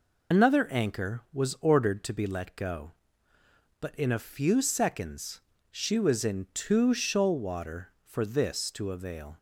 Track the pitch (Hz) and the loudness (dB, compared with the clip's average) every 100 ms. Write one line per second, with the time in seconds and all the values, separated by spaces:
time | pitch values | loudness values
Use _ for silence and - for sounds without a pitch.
0 | _ _ _ 180 247 285 - 131 107 - | _ _ _ 6 6 4 2 -2 -2 -2
1 | 95 120 _ 135 135 - 160 147 113 101 | -6 -6 _ -4 -4 0 6 6 6 0
2 | - 110 101 92 92 - 95 82 76 _ | -6 -4 -4 -4 -8 -6 -6 -6 -10 _
3 | _ _ _ _ _ _ _ _ 151 - | _ _ _ _ _ _ _ _ -10 -2
4 | 135 113 - - 143 247 - - 208 - | 0 0 -4 -2 2 2 0 0 0 -2
5 | 85 73 - - _ _ _ - - 226 | -10 -10 -12 -14 _ _ _ -8 -2 2
6 | 190 113 113 95 92 - - 214 247 240 | 2 2 0 -2 -6 -10 2 4 4 2
7 | - 202 196 156 98 87 82 85 92 _ | 0 2 2 0 -4 -6 -6 -10 -12 _
8 | _ - 107 127 104 - - - 101 90 | _ -4 -2 0 0 -2 -8 -6 -6 -6
9 | 92 80 73 78 | -8 -10 -12 -16